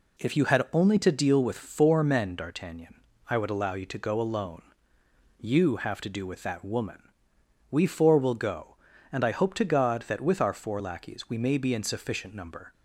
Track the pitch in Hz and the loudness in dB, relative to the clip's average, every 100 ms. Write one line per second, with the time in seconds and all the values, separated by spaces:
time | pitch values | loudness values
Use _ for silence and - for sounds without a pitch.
0 | _ _ 127 156 123 127 - 160 190 214 | _ _ -2 0 4 2 2 2 4 6
1 | 190 143 143 139 120 - - - 151 160 | 4 2 4 4 2 -4 -14 4 4 6
2 | 147 131 98 87 85 - 87 82 82 - | 4 2 0 -6 -10 -10 -12 -12 -16 -20
3 | _ _ - 117 104 101 101 95 95 107 | _ _ -4 -2 0 -2 -2 -4 -8 -8
4 | 110 107 113 110 92 80 _ _ _ _ | -4 -2 -2 -4 -6 -12 _ _ _ _
5 | _ _ _ _ 107 143 175 110 113 98 | _ _ _ _ 0 4 4 2 -4 -6
6 | 107 98 95 87 98 87 98 117 101 - | -6 -8 -8 -8 -8 -8 -4 -4 -4 -10
7 | _ _ _ _ _ _ _ 139 180 - | _ _ _ _ _ _ _ 0 0 4
8 | 160 156 131 117 107 85 - _ _ - | 6 6 4 -2 -4 -4 -12 _ _ -20
9 | _ 135 120 - 190 - 202 147 123 117 | _ 0 0 2 -2 0 0 2 2 -2
10 | - 107 139 190 107 - 110 104 95 87 | -4 -4 -2 0 0 -2 -6 -6 -6 -10
11 | - - - 113 123 143 127 113 104 113 | -12 -16 -8 -2 0 0 0 -2 -4 -6
12 | - 113 95 107 82 - - _ | -6 -8 -8 -14 -12 -14 -18 _